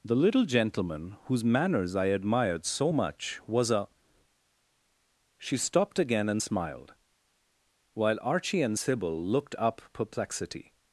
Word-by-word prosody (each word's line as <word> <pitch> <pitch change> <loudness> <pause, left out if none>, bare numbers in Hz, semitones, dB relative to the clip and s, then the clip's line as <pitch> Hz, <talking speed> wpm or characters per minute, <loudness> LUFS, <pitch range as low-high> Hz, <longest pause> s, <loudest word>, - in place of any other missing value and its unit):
The 115 +2 0
little 225 - +5
'gentleman' 100 - -1
whose 125 -3 0
manners 115 - +2
I 95 -1 +2
admired 100 -2 +1
so 75 - +1
much - - -2
was 120 +2 +2
a" 105 -4 +1 1.5
She 135 - -3
stopped 175 - +2
again 115 - +2
and 105 +1 +1
smiled, 80 - -4 1.0
while 110 0 +2
Archie 180 0 0
and 105 -6 +1
Sybil 105 - -1
looked 130 +10 -1
up 115 0 0
perplexity. - - -6
110 Hz, 125 wpm, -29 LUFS, 95-130 Hz, 1.5 s, little